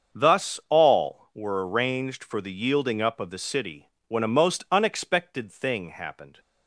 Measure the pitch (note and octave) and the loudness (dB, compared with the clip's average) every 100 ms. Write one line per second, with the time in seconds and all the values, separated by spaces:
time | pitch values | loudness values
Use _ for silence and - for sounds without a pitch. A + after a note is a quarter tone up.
0 | _ G#2+ D3 F#3+ - - _ D#3 D#3 G#2 | _ 2 4 4 0 -10 _ 6 6 6
1 | D2 - _ G#2+ G#2 G2 F#2 A2 B2+ C3 | 0 -8 _ -10 -4 -4 -2 -2 -2 -4
2 | C3 C3 - G#2+ G2 F#2+ A#2+ C#3+ B2+ G#2+ | -6 -10 -8 -8 -8 -6 -2 0 0 -2
3 | A2+ - F#2+ F#2 - C#3 G2+ D2 _ _ | -2 -2 -10 -8 -4 -4 -4 -12 _ _
4 | _ A2+ A2 C3 F3 - - F#3+ G#3+ - | _ -2 2 4 2 0 0 2 2 -4
5 | - F3+ - C3+ G#2+ - C3+ A2+ E2+ - | -2 -2 -2 -12 -12 -6 -4 -4 -8 -12
6 | D#2+ - C#2+ _ _ _ | -12 -12 -20 _ _ _